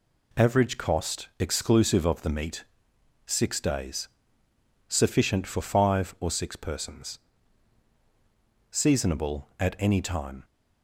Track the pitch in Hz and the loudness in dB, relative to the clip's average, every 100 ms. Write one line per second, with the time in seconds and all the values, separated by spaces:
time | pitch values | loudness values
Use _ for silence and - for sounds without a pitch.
0 | _ _ _ - 117 127 120 - - 78 | _ _ _ 2 4 4 2 0 0 0
1 | - - - _ 87 - - 113 113 101 | -2 -10 -12 _ -2 -2 4 4 6 4
2 | 82 80 82 76 80 - - _ _ _ | 2 0 -2 -4 -6 -8 -18 _ _ _
3 | _ _ - - 117 - 90 69 65 - | _ _ -8 -2 -2 -2 -4 -4 -6 -10
4 | - _ _ _ _ _ _ _ _ - | -12 _ _ _ _ _ _ _ _ 0
5 | 110 - - 98 92 90 - 101 101 95 | 2 2 0 -2 -4 -6 0 4 4 2
6 | 95 - 85 - 82 - 85 73 - 73 | -2 -6 -6 -4 -8 -10 -8 -8 -10 -12
7 | 69 - _ _ _ _ _ _ _ _ | -16 -16 _ _ _ _ _ _ _ _
8 | _ _ _ _ _ _ _ - 151 135 | _ _ _ _ _ _ _ 0 2 2
9 | 98 76 76 73 - - 92 - 101 98 | 2 0 -2 -6 -10 -4 -4 0 2 2
10 | - 85 69 67 - _ _ _ | 0 -6 -6 -14 -18 _ _ _